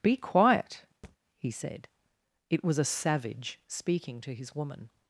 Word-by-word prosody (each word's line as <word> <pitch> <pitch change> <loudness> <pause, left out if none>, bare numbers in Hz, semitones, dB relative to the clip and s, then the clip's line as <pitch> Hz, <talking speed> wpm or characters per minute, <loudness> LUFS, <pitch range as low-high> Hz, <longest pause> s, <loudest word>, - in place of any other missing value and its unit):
"Be 220 +5 +5
quiet!" - - +5 0.5
he - - -4
said; - - -9 0.6
it 165 +2 +1
was 160 -3 +2
a 155 - +4
savage 125 -5 -1
speaking 155 -9 -3
to 130 - -9
his 130 +3 -12
woman. 145 -6 -8
150 Hz, 140 wpm, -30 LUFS, 125-165 Hz, 0.6 s, Be